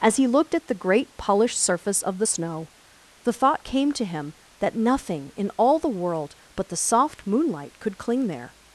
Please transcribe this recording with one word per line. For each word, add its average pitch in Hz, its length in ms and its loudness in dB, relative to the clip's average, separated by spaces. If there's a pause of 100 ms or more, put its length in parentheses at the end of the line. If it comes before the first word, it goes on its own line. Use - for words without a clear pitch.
As 220 140 4
he 269 100 4
looked 277 300 2
at 330 120 -2
the 254 60 -2
great 196 440 0
polished 214 440 2
surface 196 400 0
of 185 180 -4
the 214 100 -2
snow, 165 460 -4 (540)
the 240 100 0
thought 277 300 0
came 277 300 0
to 240 120 -4
him 156 280 -8 (260)
that - 160 -2
nothing 220 600 0
in 196 220 -4
all 277 220 4
the 320 80 -2
world 175 480 -4 (200)
but - 140 -6
the 170 60 -6
soft - 500 0
moonlight 196 540 -2
could 202 180 -6
cling 247 300 -2
there. 123 280 -8 (180)